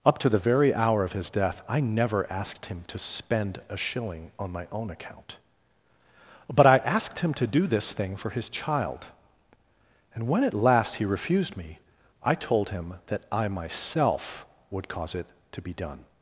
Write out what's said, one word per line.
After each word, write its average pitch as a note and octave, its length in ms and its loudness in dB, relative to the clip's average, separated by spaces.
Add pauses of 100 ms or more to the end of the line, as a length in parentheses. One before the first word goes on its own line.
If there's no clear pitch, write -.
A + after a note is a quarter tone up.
Up C3+ 160 6
to C3+ 100 2
the G#2+ 100 4
very B2+ 340 4
hour A2+ 300 2
of F#2 100 -2
his F#2+ 160 -4
death F#2+ 400 0
I A#2+ 100 0
never A2 520 0
asked - 360 -8
him F2 200 -8
to - 100 -12
spend G2+ 600 -4 (100)
a G2 80 -8
shilling F2 600 -6
on F#2+ 120 -6
my F2 200 -8
own G#2+ 180 -6
account. - 480 -16 (1120)
But C3+ 140 8
I C3 120 10
asked - 420 -2
him E3 160 0
to B2 120 0
do D3 220 2
this A2+ 260 -2
thing G2 220 -4
for G2 160 -6
his A2+ 180 -4
child; A#2 580 -4 (1080)
and A2+ 140 -6
when F#3 160 4
at C4+ 100 2
last A#2 440 4
he A2 80 0
refused D#3+ 520 0
me, E2 220 -12 (440)
I C3 120 2
told A2 340 0
him F2+ 240 -6 (140)
that - 240 -4
I G#2+ 160 0
myself G2 960 -2 (240)
would F#2+ 180 -6
cause E2 280 -6
it F2 100 -4 (280)
to - 80 -8
be F2+ 120 -8
done." C#2+ 280 -8 (200)